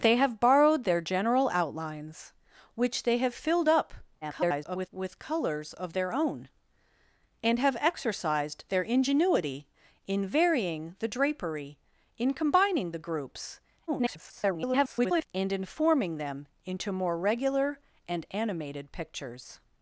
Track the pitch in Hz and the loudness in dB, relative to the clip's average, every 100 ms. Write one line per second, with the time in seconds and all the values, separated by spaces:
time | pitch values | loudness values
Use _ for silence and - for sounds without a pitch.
0 | 226 240 269 220 240 277 302 311 208 170 | 4 4 2 4 6 8 6 4 2 0
1 | 160 185 220 254 269 180 160 127 156 151 | 2 0 2 2 2 2 0 -2 -6 -8
2 | 156 156 - _ _ - - - 247 - | -10 -14 -20 _ _ -20 -16 -2 0 0
3 | - 233 254 240 - 349 311 320 - - | 0 2 0 0 0 2 4 4 2 -12
4 | - _ 151 - 175 147 151 185 185 185 | -18 _ -10 -2 0 0 -2 -6 -6 -6
5 | 185 - - 320 214 151 151 - 180 175 | -8 -8 -6 -2 -2 -4 -8 -10 -4 -2
6 | 185 233 311 135 131 _ _ _ _ _ | -2 0 0 -2 -10 _ _ _ _ _
7 | _ _ _ _ 226 233 277 262 311 - | _ _ _ _ 0 2 2 2 0 0
8 | 233 196 165 151 151 - - 190 190 254 | -6 -2 0 0 -2 -8 -2 -2 2 2
9 | 262 277 370 277 151 135 - _ _ _ | 2 2 4 2 0 -8 -14 _ _ _
10 | - 196 190 269 349 302 185 160 160 180 | -4 -2 0 2 2 2 0 -4 -8 -6
11 | 220 233 277 294 175 151 143 147 _ _ | -6 -2 -2 -2 -4 -6 -8 -14 _ _
12 | _ _ 247 269 302 359 403 339 175 160 | _ _ -2 0 2 4 4 2 -2 -6
13 | 165 160 139 - - - _ _ - 226 | -4 -4 -4 -12 -14 -16 _ _ -4 -2
14 | 247 160 - - 202 170 254 254 277 - | -2 -4 -18 -4 -2 -2 0 2 2 0
15 | 233 349 - 190 190 190 185 - 311 302 | 2 2 0 -4 -2 -2 -4 0 2 4
16 | 185 156 143 139 143 _ - 185 208 190 | 0 -2 -6 -6 -12 _ -8 -6 -4 -2
17 | 185 170 190 233 269 269 277 285 _ _ | 0 0 0 0 0 0 0 -4 _ _
18 | - 175 - 202 226 175 143 143 143 - | -6 -6 -4 -4 -4 -4 -6 -8 -10 -10
19 | 160 - 135 123 - - _ _ | -8 -8 -10 -12 -16 -20 _ _